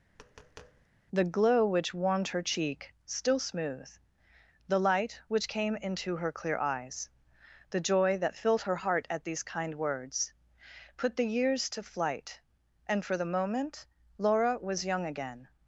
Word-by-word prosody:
The 190 -1 +4
glow 220 +6 +6
which 180 -5 +2
warmed 190 +1 +1
her 180 - -1
cheek, 155 -5 -2
still 260 +1 +1
smooth, 155 - -4 0.8
the 195 0 +4
light 195 +3 +2
which 220 0 +1
came 215 0 0
into 190 -3 -3
her 165 -1 -2
clear 160 -1 -2
eyes, 130 -3 -3 0.6
the 185 - +1
joy 190 +2 +4
that 170 -3 0
filled 225 0 +3
her 185 -2 0
heart 180 -1 0
at 165 -2 -3
these 165 -1 -3
kind 165 -1 -4
words, 140 -4 -2 0.6
put 250 0 -1
the 245 - +3
years 250 +3 +2
to 220 - -6
flight, 165 -8 -4 0.5
and 205 -2 0
for 190 - +1
the 175 0 -2
moment 255 +11 -1 0.3
Laura 220 +4 +4
was 190 -2 -2
young 185 -2 0
again. 135 -4 -8
185 Hz, 150 wpm, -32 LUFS, 165-215 Hz, 0.8 s, glow